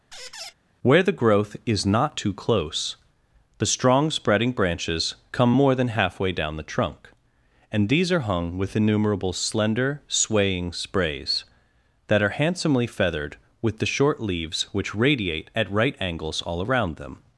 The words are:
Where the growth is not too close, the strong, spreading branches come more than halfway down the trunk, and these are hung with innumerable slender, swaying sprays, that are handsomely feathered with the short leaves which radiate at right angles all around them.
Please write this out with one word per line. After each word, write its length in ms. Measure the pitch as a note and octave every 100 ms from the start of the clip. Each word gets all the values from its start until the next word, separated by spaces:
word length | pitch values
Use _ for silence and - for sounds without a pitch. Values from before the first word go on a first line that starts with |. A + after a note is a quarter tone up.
| _ - B4+ A#5 - _ _ _
Where 200 | A#2+ D#3+
the 80 | F#3+
growth 440 | F3 A#2 G2+ G#2 -
is 220 | - G2+ G2+
not 320 | G#2+ B2 -
too 160 | G#2+
close, 640 | F#2 - A2 D2+ - - - _ _ _ _ _ _
the 80 | G#2+
strong, 420 | - B2+ C3 D#3
spreading 420 | - - G#2 A#2+
branches 640 | B2+ F#2 E2+ - E2 - - _
come 220 | - B2
more 240 | B2+ C#3
than 140 | C3 B2+
halfway 420 | A2+ F#2+ - F#2+
down 240 | F2 D#2
the 160 | D#2 D2+
trunk, 380 | - F#2 - - _ _ _ _ _ _
and 200 | G#2+ G#2
these 240 | D3+ F3+
are 80 | F3+
hung 360 | A2 F2 E2+ F2+
with 200 | G2 A2
innumerable 560 | G#2+ G#2 G#2+ G2 F#2+
slender, 680 | F2 - A2 G#2+ A2 C3 D3 _
swaying 640 | - - G#2+ G2 F2+ F2
sprays, 720 | - - G2+ E2+ C#2 - - - _ _ _ _ _ -
that 160 | G#2
are 160 | G#2 -
handsomely 480 | D3+ F3+ E3 B2+ A#2+
feathered 480 | - F#2 E2 D2 - _ _
with 180 | A2+ -
the 140 | G#2
short 280 | - C#3+ D3
leaves 480 | G#2+ F2 D#2+ - -
which 240 | G2+ -
radiate 560 | G2+ C3 C#3 F#2 D#2+ -
at 160 | A2+ G2
right 280 | G2+ C3 -
angles 420 | F#2+ E2 D#2 -
all 220 | - E2+
around 300 | G#2 B2+ F#2+
them. 300 | C#2+ C2+ - _